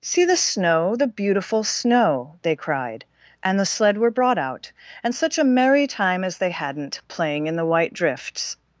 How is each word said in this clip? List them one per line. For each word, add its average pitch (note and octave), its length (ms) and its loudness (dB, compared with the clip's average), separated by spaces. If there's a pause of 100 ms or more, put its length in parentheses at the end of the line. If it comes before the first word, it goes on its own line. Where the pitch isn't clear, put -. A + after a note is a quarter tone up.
"See - 220 2
the F4+ 100 2
snow, F3 600 0
the B3+ 100 2
beautiful G3+ 580 -2
snow" G#3 800 0
they D#3+ 140 0
cried; C3 500 -6 (380)
and F#3+ 160 0
the G3 80 0
sled G#3 320 2
were A#3 100 4
brought B3 300 2
out, C3 320 -8 (320)
and A#3+ 100 -2
such D#4 240 -2
a D#4 60 2
merry C4 420 4
time F#3 380 0
as F#3 160 -6
they F#3 100 0
hadn't C#3+ 580 -6
playing D3+ 380 -4
in D#3+ 100 -2
the E3 120 -2
white E3 260 2
drifts! - 640 -4 (240)